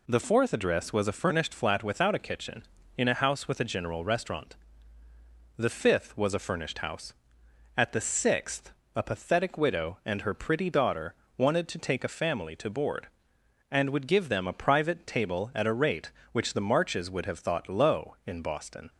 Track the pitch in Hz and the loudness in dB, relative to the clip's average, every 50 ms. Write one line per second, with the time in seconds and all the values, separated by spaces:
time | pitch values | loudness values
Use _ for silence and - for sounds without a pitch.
0 | _ - 117 120 - - 202 254 277 233 - 117 92 90 85 85 - - - 107 | _ 2 2 2 4 4 4 4 6 4 0 0 2 2 2 2 0 0 0 2
1 | 101 104 98 - - - 156 160 160 - - - - 107 101 101 - 104 101 - | 2 2 -2 0 0 2 2 2 0 -2 -4 0 2 2 2 2 0 -2 0 2
2 | 170 202 202 139 - - 92 - - - - 113 - - - - - - - - | 2 2 2 -2 -4 -6 -8 -6 -6 -12 -12 -12 -16 -18 -20 -20 -20 -12 -2 2
3 | 123 123 123 - 135 135 143 - - - 139 - 127 110 - 98 87 85 82 82 | 2 2 4 4 2 2 2 0 -2 -4 -2 -2 -2 -2 -2 -4 -2 -2 -4 -2
4 | 85 98 113 120 - - 95 78 - - - - - - - - - - - - | 0 0 0 0 0 -6 -6 -6 -6 -12 -20 -20 -20 -20 -20 -20 -20 -20 -20 -20
5 | - - - - - - - - - - _ - 113 117 - - - 247 151 101 | -20 -20 -20 -20 -20 -20 -20 -20 -20 -20 _ -2 -2 -2 -2 2 4 4 4 4
6 | - - - - 104 98 95 92 - - 95 82 80 - - - - 78 80 - | 0 -6 -4 0 0 0 0 -2 -2 -2 -4 -4 -4 -8 -8 -6 -6 -6 -6 -8
7 | - - - _ _ _ _ _ - - _ - - - - - 120 - - 110 | -12 -16 -18 _ _ _ _ _ -20 -20 _ -20 -20 -6 0 0 0 2 0 -4
8 | - - - - - 233 117 76 - - - - - - - _ _ _ _ 113 | -4 -2 -4 0 2 2 2 0 -2 -8 -12 -12 -12 -18 -20 _ _ _ _ -6
9 | - - 110 - - - 165 175 190 175 - 151 151 131 92 85 80 82 92 - | -4 -4 -6 -8 0 2 2 2 2 -2 -2 0 0 2 2 0 -2 -4 -6 -8
10 | _ 110 104 101 - 107 92 - - - 160 156 190 180 - 147 127 101 85 80 | _ -4 -4 -2 -2 -4 -4 -4 -2 -2 -2 0 0 0 2 2 2 2 0 -2
11 | 78 - - _ _ _ _ - 127 143 160 170 170 - - 165 - - 139 123 | -6 -8 -10 _ _ _ _ 2 2 4 4 2 -2 -4 -10 -8 -2 -2 0 0
12 | - - - - 156 165 151 107 82 80 80 - - 113 101 135 147 117 73 - | -2 -6 -4 -2 -2 -2 -2 -4 -6 -8 -10 -8 -8 -6 -4 -2 -2 -2 -2 -4
13 | - - _ _ _ _ _ _ _ _ _ _ _ _ 139 139 139 135 139 147 | -8 -12 _ _ _ _ _ _ _ _ _ _ _ _ 0 0 2 2 0 -2
14 | 135 127 180 208 185 135 107 95 92 92 85 - - - 139 151 151 160 175 - | 0 2 2 2 4 2 0 0 0 -2 -4 0 2 4 4 4 4 0 -4 -6
15 | - - - 127 107 87 87 87 101 120 - 113 104 110 113 117 151 151 101 78 | -8 -4 0 0 0 0 0 -2 -2 -2 -2 0 0 2 2 2 0 0 0 -4
16 | - - _ - - - - 120 104 - - 113 101 101 123 156 185 - - 101 | -8 -14 _ -20 -20 -4 -2 -2 -2 0 -2 -2 0 4 2 2 2 2 -2 -4
17 | 87 92 92 92 82 98 85 - - 95 87 82 - - 92 104 139 156 120 80 | -4 -4 -4 -4 -4 -4 -6 -4 -2 -2 -2 -2 -2 -4 0 2 4 4 2 0
18 | - - - _ _ 110 87 82 80 82 76 73 - - - - - 80 _ | -4 -10 -16 _ _ -10 -8 -6 -4 -4 -4 -4 -8 -12 -14 -16 -16 -16 _